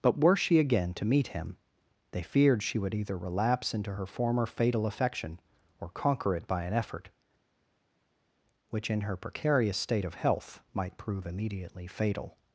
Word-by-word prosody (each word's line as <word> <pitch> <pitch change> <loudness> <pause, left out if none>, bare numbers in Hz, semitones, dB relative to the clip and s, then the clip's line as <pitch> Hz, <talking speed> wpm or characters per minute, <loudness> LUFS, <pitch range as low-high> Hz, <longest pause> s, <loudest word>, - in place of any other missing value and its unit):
But 150 - +4
were 170 +5 +9
she 170 -4 +5
again 115 - +2
to - - -4
meet 135 +4 +4
him, - - -8 0.5
they 90 - -4
feared 140 +2 +5
she 105 +2 -1
would 100 -1 -3
either 105 -3 -3
relapse 105 +8 0
into 105 -2 -3
her 95 -1 -5
former 120 +3 0
fatal 115 -1 +1
affection, 105 -7 -2 0.4
or - - -9
conquer 125 -3 +1
it 85 - -9
by 90 -2 -1
an 90 +5 -4
effort, 115 -1 -3 1.6
which 110 +1 -3
in 105 -1 0
her 100 -2 -3
precarious 120 - +1
state 110 -5 0
of 90 - -6
health - - -1
might 95 0 -4
prove 100 -4 -6
immediately 95 -1 -6
fatal. 105 +1 -3
105 Hz, 165 wpm, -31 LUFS, 95-120 Hz, 1.6 s, were